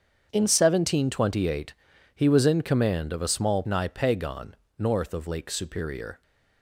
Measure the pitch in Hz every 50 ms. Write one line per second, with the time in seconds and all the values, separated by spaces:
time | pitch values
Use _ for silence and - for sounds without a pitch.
0 | _ _ _ _ _ _ - 214 214 208 - - 170 165 170 185 170 - - 151
1 | 135 135 - - 117 101 95 104 95 85 76 73 73 - - _ _ _ _ _
2 | _ _ _ - 147 143 143 139 127 147 160 170 151 - 139 123 120 107 95 82
3 | 78 76 87 82 87 82 - - 104 107 101 95 92 104 101 92 90 85 _ -
4 | 135 131 117 92 82 73 65 69 62 52 - _ _ _ _ - 107 113 117 98
5 | 85 - - 82 78 85 82 80 - - - - 92 78 - 92 82 76 69 60
6 | 55 55 - _ _ _ _ _ _ _ _ _